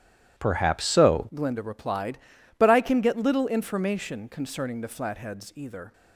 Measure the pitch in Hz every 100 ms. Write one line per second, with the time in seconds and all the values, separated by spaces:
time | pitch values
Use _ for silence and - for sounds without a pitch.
0 | _ _ _ _ 110 90 85 80 - -
1 | 135 80 - 147 143 117 107 104 120 98
2 | 101 131 - - _ _ 220 240 254 254
3 | 226 226 233 269 262 226 220 196 190 202
4 | - 120 113 - 135 - 127 117 113 -
5 | 120 104 120 98 95 - 139 98 92 _
6 | _